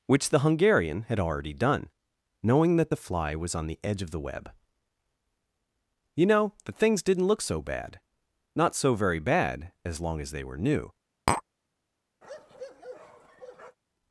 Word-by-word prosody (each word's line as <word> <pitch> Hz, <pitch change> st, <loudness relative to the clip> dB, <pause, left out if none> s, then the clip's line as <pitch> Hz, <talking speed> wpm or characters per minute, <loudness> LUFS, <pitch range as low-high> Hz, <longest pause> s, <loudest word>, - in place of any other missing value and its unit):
Which 135 Hz, +3 st, +4 dB
the 155 Hz, -, +5 dB
Hungarian 155 Hz, -, +4 dB
had 115 Hz, -1 st, -3 dB
already 75 Hz, -4 st, -3 dB
done, 70 Hz, -, 0 dB, 0.5 s
knowing 155 Hz, -, +5 dB
that 160 Hz, -2 st, +2 dB
the 155 Hz, -, -1 dB
fly 80 Hz, -4 st, -4 dB
was 85 Hz, +2 st, -5 dB
on 80 Hz, -2 st, -4 dB
the 80 Hz, -, -9 dB
edge 100 Hz, 0 st, -3 dB
of 90 Hz, -5 st, -8 dB
the -, -, -6 dB
web. -, -, -10 dB, 1.6 s
You 170 Hz, +4 st, +4 dB
know, 210 Hz, -1 st, +4 dB
the -, -, -10 dB
things 220 Hz, -5 st, +3 dB
didn't 185 Hz, 0 st, +2 dB
look 215 Hz, +1 st, +2 dB
so 80 Hz, -2 st, -2 dB
bad, -, -, -8 dB, 0.6 s
not -, -, +2 dB
so 135 Hz, -4 st, +3 dB
very 95 Hz, -6 st, 0 dB
bad 75 Hz, +1 st, 0 dB
as 85 Hz, -2 st, -7 dB
long 80 Hz, -2 st, -5 dB
as 70 Hz, 0 st, -9 dB
they 70 Hz, -3 st, -8 dB
were 65 Hz, 0 st, -12 dB
new. 135 Hz, -, -1 dB
100 Hz, 150 wpm, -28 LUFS, -, 1.6 s, the